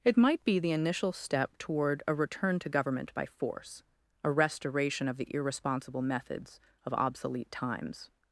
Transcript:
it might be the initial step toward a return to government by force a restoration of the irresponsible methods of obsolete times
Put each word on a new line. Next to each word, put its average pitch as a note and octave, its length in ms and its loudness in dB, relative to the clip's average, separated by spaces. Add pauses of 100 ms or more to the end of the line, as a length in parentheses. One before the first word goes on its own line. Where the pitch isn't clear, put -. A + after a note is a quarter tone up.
it A#3+ 140 6
might C4+ 260 6
be G3 140 4
the E3+ 140 2
initial E3 400 2
step - 480 -2
toward D3 480 0
a D#3 80 0
return F3 440 0
to D#3 100 -6
government C3+ 480 0
by C#3+ 100 -2
force - 560 -8 (420)
a D3+ 60 2
restoration C#3+ 800 0
of C3 100 -2
the - 160 -6
irresponsible C3+ 720 -2
methods - 560 -4 (260)
of - 80 -2
obsolete B2+ 560 -2
times - 600 -8 (200)